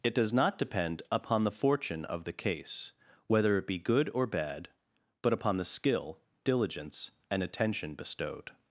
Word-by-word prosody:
It 120 -1 +2
does 115 -2 +3
not 195 +11 +4
depend 85 -4 -2
upon 110 -1 +2
the 105 - +3
fortune 105 - +1
of 85 -1 -5
the - - -6
case - - -4 0.3
whether 110 -2 +5
it 95 - -2
be 95 - -2
good 120 - +3
or 130 +1 +2
bad, 75 - -3 0.5
but - - +4
upon 105 - +2
the 90 - -1
skill, 90 - 0 0.2
diligence 105 - 0 0.2
and 95 -1 +1
attention 105 -4 -1
bestowed. - - -6
105 Hz, 165 wpm, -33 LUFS, 90-120 Hz, 0.5 s, whether